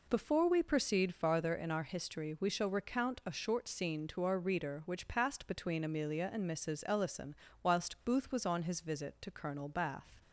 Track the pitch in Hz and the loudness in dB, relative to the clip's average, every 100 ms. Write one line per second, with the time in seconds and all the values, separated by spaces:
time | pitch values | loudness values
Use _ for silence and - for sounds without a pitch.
0 | - 226 - 302 339 349 339 285 - 196 | 2 0 4 4 6 4 4 2 4 4
1 | 185 - 160 165 165 165 165 160 156 180 | 4 2 2 4 2 -2 0 -2 -2 -6
2 | - - 156 156 - - 202 196 - 247 | -6 -4 -6 0 -2 0 0 0 -2 -2
3 | 247 254 - - - 240 - - 175 156 | -2 -2 -8 -4 0 0 -2 -2 -2 -2
4 | 156 - 180 190 175 180 147 143 156 180 | -4 0 2 2 2 0 0 -6 -6 -6
5 | - 233 254 - - 190 180 160 156 156 | -2 0 0 -2 -8 -4 -2 0 0 0
6 | 151 156 180 220 180 160 - 151 - 208 | 0 -2 -2 -2 -2 -2 -2 -4 0 0
7 | 185 - 135 147 - - 180 175 - - | 0 -2 -10 -12 -20 -2 2 2 2 -4
8 | - 262 - 247 190 175 165 175 165 147 | 0 0 0 -2 0 0 -2 -4 -4 -4
9 | 143 - - - 151 143 143 156 160 135 | -4 -8 -14 -8 -6 -4 -4 -2 -2 -4
10 | - - - | -12 -20 -20